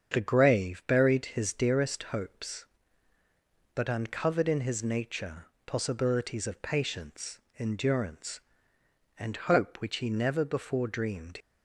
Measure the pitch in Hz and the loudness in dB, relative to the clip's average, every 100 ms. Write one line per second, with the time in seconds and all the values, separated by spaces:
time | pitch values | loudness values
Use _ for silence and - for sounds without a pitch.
0 | _ 123 104 127 139 110 92 87 - 127 | _ -2 2 6 8 6 2 -8 2 4
1 | 131 131 - - 101 - 123 131 139 - | 6 4 0 -4 -4 0 2 2 0 -4
2 | - 113 92 _ - - - _ _ _ | -6 -6 -6 _ -12 -12 -16 _ _ _
3 | _ _ _ _ _ _ _ - 120 113 | _ _ _ _ _ _ _ -4 -2 -2
4 | 113 - 165 160 160 151 127 110 113 113 | -4 -2 0 2 2 2 0 -2 0 -2
5 | 117 - 92 82 - _ - 127 - 120 | -2 -8 -8 -10 -18 _ -6 -4 -2 0
6 | 127 123 120 117 120 120 - 151 135 - | 2 2 0 -4 -4 -6 -2 0 0 -6
7 | 78 - - - _ - 113 104 135 135 | -10 -12 -14 -14 _ -6 -4 0 0 0
8 | 95 78 - - _ _ _ _ _ _ | -2 -8 -14 -14 _ _ _ _ _ _
9 | _ - 110 107 - 170 98 - 110 - | _ -10 -8 -6 2 2 2 -6 -8 -4
10 | 120 107 123 151 143 135 - 127 120 117 | -2 2 2 0 0 -2 -2 -2 -2 -2
11 | 113 92 82 - _ _ | -4 -4 -10 -16 _ _